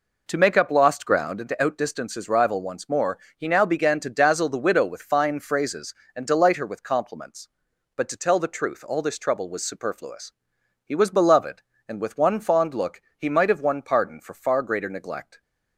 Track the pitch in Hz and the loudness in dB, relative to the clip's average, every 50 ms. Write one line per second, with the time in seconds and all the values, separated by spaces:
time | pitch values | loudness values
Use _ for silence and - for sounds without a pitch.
0 | _ _ _ _ _ - - 165 180 202 - 196 170 - 143 143 139 143 147 - | _ _ _ _ _ -8 2 2 2 4 4 4 2 4 4 6 6 6 4 0
1 | - - 104 85 76 78 95 104 117 120 139 - 139 156 151 - 147 147 - - | 0 2 2 2 2 -4 -8 -8 -6 -8 -2 0 0 -2 0 -4 -6 -6 -4 -8
2 | 123 104 - 117 101 104 110 113 120 110 104 95 92 92 92 92 - - 143 147 | -10 -8 -8 -12 -4 0 2 2 2 2 0 -4 -6 -8 -10 -12 -8 -4 -2 0
3 | 113 92 92 _ - _ _ _ 156 160 170 185 208 180 170 147 160 151 151 151 | 0 -2 -4 _ -14 _ _ _ -4 0 2 2 2 2 0 0 2 0 0 0
4 | - 139 113 - 143 151 160 156 170 147 135 127 123 180 190 156 113 90 87 - | -4 -6 0 2 4 4 4 2 0 -2 -2 0 0 2 4 4 2 0 -2 -12
5 | - _ 147 147 147 151 147 143 - - 147 143 143 127 - 78 73 - - _ | -4 _ 0 2 2 0 -2 -6 -4 -2 -2 -2 -2 -4 -6 -10 -12 -14 -18 _
6 | _ _ _ 123 131 123 151 160 175 180 175 147 135 98 98 - _ - 135 123 | _ _ _ -12 -2 0 2 4 6 4 4 2 -4 -8 -8 -12 _ -2 -2 -2
7 | 113 - - 78 69 65 _ - - _ _ _ _ _ _ _ _ _ _ - | -2 -6 -16 -16 -18 -18 _ -20 -20 _ _ _ _ _ _ _ _ _ _ -6
8 | 123 - - _ - 170 180 185 165 160 - - 147 104 - - - - 123 151 | -6 -6 -6 _ 0 2 2 2 2 -4 -4 -4 -6 -6 -6 -8 -10 -6 -6 -4
9 | 151 151 - - - 143 120 - 95 87 87 87 - - - - - 110 92 - | -4 -4 -6 -4 -2 -2 -2 -2 -4 -8 -8 -8 -8 -8 -8 -6 -6 -6 -6 -6
10 | - 67 57 - - - _ _ _ _ _ _ _ _ _ _ _ _ 139 160 | -12 -14 -14 -14 -16 -20 _ _ _ _ _ _ _ _ _ _ _ _ 0 0
11 | 214 196 185 190 175 165 160 143 - 73 - _ _ _ _ _ _ - 113 104 | 0 2 4 4 6 6 6 6 4 -2 -14 _ _ _ _ _ _ -12 -6 -6
12 | 107 110 - - 147 175 208 214 - - 165 165 165 160 135 110 92 85 - - | -6 -6 0 0 2 2 2 0 0 0 2 2 2 0 -2 -4 -4 -4 -6 -12
13 | _ _ _ _ - 147 147 160 185 196 202 147 139 143 139 143 - - 135 120 | _ _ _ _ -6 0 2 2 2 2 0 0 0 -2 -2 -2 -2 0 0 2
14 | 101 98 80 78 _ - 95 _ - 135 127 135 131 107 110 104 98 98 95 95 | 2 0 -8 -18 _ -18 -18 _ -2 0 0 0 0 -2 -4 -4 -4 -6 -8 -10
15 | 90 92 78 69 - _ - _ _ _ _ _ _ _ _ | -10 -10 -10 -10 -12 _ -20 _ _ _ _ _ _ _ _